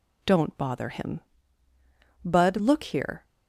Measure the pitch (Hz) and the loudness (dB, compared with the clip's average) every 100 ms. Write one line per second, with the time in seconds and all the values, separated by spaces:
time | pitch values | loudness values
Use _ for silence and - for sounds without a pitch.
0 | _ _ - 185 151 - 135 123 113 - | _ _ 2 2 2 -4 -6 -6 -8 -8
1 | - 160 _ _ _ _ _ _ _ _ | -8 -10 _ _ _ _ _ _ _ _
2 | _ _ 180 175 180 208 214 294 - 143 | _ _ 0 2 2 2 2 2 0 -6
3 | - - _ _ | -6 -10 _ _